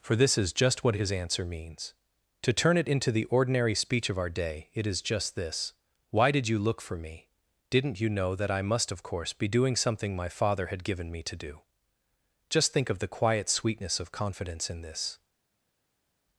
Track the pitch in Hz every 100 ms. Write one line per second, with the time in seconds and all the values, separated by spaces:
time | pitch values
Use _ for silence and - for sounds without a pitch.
0 | - 113 131 - 92 - 127 - 123 104
1 | 98 95 85 - 87 82 82 78 - _
2 | _ _ _ _ - - 165 175 139 139
3 | - 110 113 123 127 127 117 104 - 120
4 | - 92 90 87 82 78 - 110 107 90
5 | - 107 - - 82 - - _ _ _
6 | _ 107 131 147 113 110 104 110 - 87
7 | 80 80 _ _ _ _ _ 127 139 98
8 | 110 101 92 92 101 98 98 117 - 92
9 | - 90 80 - 104 120 131 117 123 110
10 | 104 95 87 - 107 98 87 95 90 90
11 | 85 85 - 85 76 76 _ _ _ _
12 | _ _ _ _ _ 160 - 151 127 98
13 | 98 - 113 110 95 - 113 107 95 -
14 | - - 104 - 87 82 - 85 82 78
15 | - - _ _ _ _ _ _ _ _
16 | _ _ _